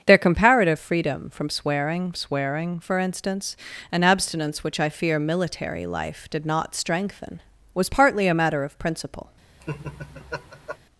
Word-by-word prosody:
Their 195 - +12
comparative 190 -2 +5
freedom 165 -4 -3
from 150 - -6
swearing 155 +5 -2
swearing, 150 +4 -3
for 185 +3 -2
instance, 190 +2 -4 0.3
an 175 +1 +1
abstinence 165 -5 +2
which 155 - -4
I 150 -1 +1
fear 155 +1 -1
military 155 - -3
life 80 -3 -7
did 155 -1 -5
not 155 +1 -2
strengthen, 180 0 -4 0.3
was 185 0 0
partly 260 -8 +4
a 170 - +4
matter 155 -4 +1
of 140 -1 -11
principle. 165 -2 -7
165 Hz, 130 wpm, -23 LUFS, 150-185 Hz, 0.3 s, Their